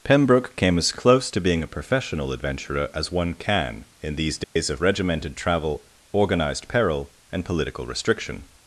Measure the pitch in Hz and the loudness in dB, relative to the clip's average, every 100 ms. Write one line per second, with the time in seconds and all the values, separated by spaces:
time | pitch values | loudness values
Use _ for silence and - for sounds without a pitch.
0 | - 143 131 85 82 - 92 87 - - | 6 4 6 4 2 0 2 4 0 2
1 | 123 127 - 104 90 82 78 85 - 131 | 4 4 4 0 2 0 -2 -10 -2 -2
2 | - 80 67 64 71 67 - 71 71 - | -2 -4 -4 -4 -4 -6 -4 -4 -2 -4
3 | 78 87 87 85 - 101 65 55 - _ | -4 -2 -2 -4 -2 0 -2 -8 -16 _
4 | 78 73 78 - - 82 80 71 87 101 | -6 -2 -2 -2 -2 -2 -2 0 0 2
5 | 92 80 80 69 - 85 78 73 - _ | 0 -2 -4 -4 -2 0 -2 -6 -10 _
6 | _ 101 101 92 76 67 - 120 101 73 | _ 0 2 2 0 -4 -2 0 2 0
7 | 69 _ _ 87 82 85 65 - 62 - | -6 _ _ -8 -2 -2 -2 -6 -8 -4
8 | - 110 - 55 - _ | -2 -2 -4 -12 -14 _